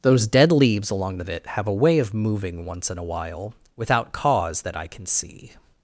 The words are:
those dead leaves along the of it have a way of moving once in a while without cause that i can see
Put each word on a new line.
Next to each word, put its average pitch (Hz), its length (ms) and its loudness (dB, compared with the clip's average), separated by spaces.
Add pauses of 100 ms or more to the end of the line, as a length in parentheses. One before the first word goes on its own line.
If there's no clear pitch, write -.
those 127 240 6
dead 139 260 6
leaves 117 380 4
along 95 280 -4
the 90 60 -6
of 90 100 -8
it 85 180 -8
have 104 200 -4
a 104 60 -2
way 151 260 2
of 104 140 -2
moving 101 520 -4
once 87 260 -8
in 90 80 -8
a 87 40 -8
while 85 500 -8 (240)
without 117 360 0
cause 90 500 0
that 87 160 -8
i 82 120 -8
can - 180 -14
see - 480 -8 (300)